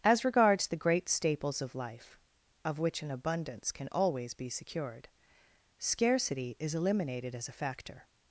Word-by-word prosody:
As 230 +3 +6
regards 225 -6 +6
the 170 - -4
great 170 +2 +2
staples 145 -3 +1
of 130 -2 -7
life, 120 -2 -9 0.5
of 155 -1 -2
which 165 -1 -1
an 150 - -6
abundance 160 +5 -3
can 135 - -10
always 145 -10 0
be 125 -1 -9
secured, 125 -1 -7 0.7
scarcity 235 - +2
is 155 +1 -3
eliminated 165 -9 -1
as 120 -1 -5
a - - -14
factor. 135 -4 -7
155 Hz, 150 wpm, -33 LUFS, 130-180 Hz, 0.7 s, As